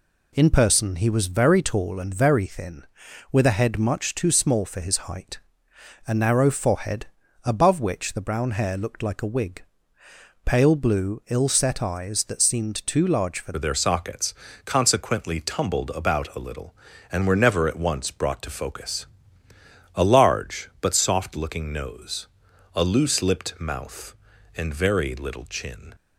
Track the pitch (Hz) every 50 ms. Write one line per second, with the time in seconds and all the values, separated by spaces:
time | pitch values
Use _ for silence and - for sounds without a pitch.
0 | _ _ _ _ _ _ _ 135 147 160 - - 120 101 - - 113 98 92 82
1 | 104 117 107 113 98 92 90 113 120 143 180 190 - - - 104 90 92 95 95
2 | 90 98 95 95 131 147 151 113 95 - - - 92 90 82 69 - - _ _
3 | - - - - - - - 135 127 131 101 98 123 120 107 104 110 113 143 -
4 | - - - - - 175 156 - - 151 127 107 95 - - 98 82 95 95 -
5 | - - 87 92 - _ - - _ _ _ _ _ _ _ - - - - _
6 | - - 110 110 110 113 120 123 135 143 131 - - 127 101 - - - 104 110
7 | - - _ _ _ _ _ _ _ 127 113 104 165 185 190 165 120 95 - -
8 | - - - 107 98 - 107 113 123 127 107 98 113 95 95 98 101 113 - -
9 | 110 104 95 - - 104 113 131 110 90 92 - - _ _ _ _ _ _ _
10 | - - - - - - _ _ _ - - 123 135 151 160 147 127 120 104 98
11 | 95 98 104 123 _ - 120 123 135 135 - - - 131 131 - - 95 87 90
12 | 90 98 107 - - - - - - - - 117 110 107 104 - _ - - 147
13 | 175 190 160 117 95 90 - - - - - - 69 76 69 - - 101 87 85
14 | - - - - - - - - - - - - _ - - 135 120 - - 98
15 | - - - 82 - 87 82 80 - - - - 151 101 78 69 67 - - 82
16 | 87 92 80 73 69 - - 65 62 62 60 - - - _ _ - - - -
17 | - _ - 90 95 95 95 98 117 123 101 85 80 78 76 82 85 85 78 69
18 | - - - _ 78 71 67 - - - - - 73 67 - - - - - -
19 | - - - _ _ _ _ _ _ _ - - _ - - - _ _ _ 92
20 | 90 98 120 135 123 90 64 50 50 - - - - - _ _ - 95 - -
21 | - - 95 95 95 - - 78 80 80 - 82 78 76 76 76 69 60 - -
22 | - - - - - _ _ _ _ _ _ _ _ _ _ - 87 90 98 127
23 | 151 143 - - 92 92 92 - - - - - 82 78 69 65 65 - - -
24 | - - - _ _ - - _ - - - - 82 80 73 73 92 98 104 90
25 | 76 65 64 62 67 67 65 - 65 - - - - 65 57 50 - - - _
26 | _ _ _